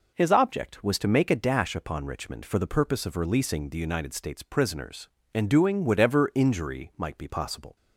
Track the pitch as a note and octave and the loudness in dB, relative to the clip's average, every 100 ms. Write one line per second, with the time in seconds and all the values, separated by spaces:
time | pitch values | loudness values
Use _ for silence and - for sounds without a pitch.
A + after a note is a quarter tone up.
0 | _ - E3 G#3 B3+ - - - G2+ F#2+ | _ 0 4 6 4 -2 -10 -6 -2 0
1 | G2+ A#2+ F3 C#3 B2 C3 F2+ F2+ - D#2 | 2 2 2 0 2 0 -2 -6 -6 -6
2 | C#2 B1+ - A#1 - G2 F2+ D3+ D3 B2+ | -6 -10 -10 -12 -4 -2 0 0 0 -2
3 | - F2 E2+ B2 C3 D#2 C#2+ D#2+ E2 E2 | -4 -4 0 0 0 -4 -4 -6 -4 -4
4 | C#2+ - D#2 C#2 - - A#2 D#2 B1+ - | -6 -8 -10 -12 -4 0 0 -2 -10 -14
5 | - _ _ A2 G#2 D3 F#3+ G3+ D3+ G#2 | -20 _ _ -4 2 4 4 2 0 4
6 | A#2 D3 C#3+ C3+ C3+ G2 D2 C2 - - | 6 6 2 4 2 2 -4 -8 -14 -8
7 | D#2+ - C#2+ - D2 - - _ _ | -8 -8 -8 -6 -6 -10 -14 _ _